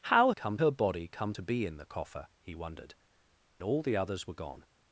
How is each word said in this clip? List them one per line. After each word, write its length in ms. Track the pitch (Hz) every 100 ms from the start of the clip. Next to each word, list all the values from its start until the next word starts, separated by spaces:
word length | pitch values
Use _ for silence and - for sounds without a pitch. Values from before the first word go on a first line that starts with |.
How 260 | - 233 254
come 280 | 214 107 104
her 160 | 156
body 340 | 139 104 87 85
come 280 | - 104
to 100 | 104
be 240 | 90 123 98
in 100 | 76
the 80 |
coffer, 440 | 73 - 78 - - _
he 140 | -
wondered, 400 | 82 82 80 - - _ _ _ _ _ _
all 220 | 95 143
the 140 | 151 104
others 300 | 95 95 -
were 60 |
gone? 320 | 85 78 67 _ _ _